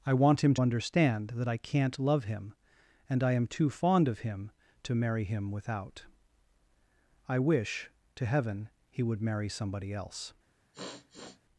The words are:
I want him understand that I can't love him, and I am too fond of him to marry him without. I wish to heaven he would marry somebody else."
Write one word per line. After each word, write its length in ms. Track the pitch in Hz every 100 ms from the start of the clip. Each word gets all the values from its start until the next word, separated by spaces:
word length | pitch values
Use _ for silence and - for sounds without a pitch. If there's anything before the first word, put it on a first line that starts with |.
I 120 | -
want 280 | 131 143 147
him 120 | 147 131
understand 720 | 127 117 - 175 147 107 107 120
that 120 | 123
I 100 | 117
can't 400 | - 147 135 131
love 280 | 135 147 104
him, 280 | 104 98 - _ _ _ _ _
and 140 | 127
I 80 | 127
am 160 | 123 120
too 220 | - 151
fond 380 | - 175 185 143
of 120 | 107
him 320 | 117 98 101 _ _ _
to 120 | - 120
marry 280 | 117 113
him 280 | 101 110 98
without. 520 | 104 - 107 95 - - _ _ _ _ _ _ _ _ _ _ _ -
I 120 | 127
wish 500 | 135 151 104 - - _ _ -
to 100 | 117
heaven 440 | 143 117 101 107 _ _
he 120 | -
would 200 | 117 110
marry 280 | 113 107 104
somebody 440 | - 101 101 98
else." 400 | 101 90 - - _ _ _ _ - - - _ - - - _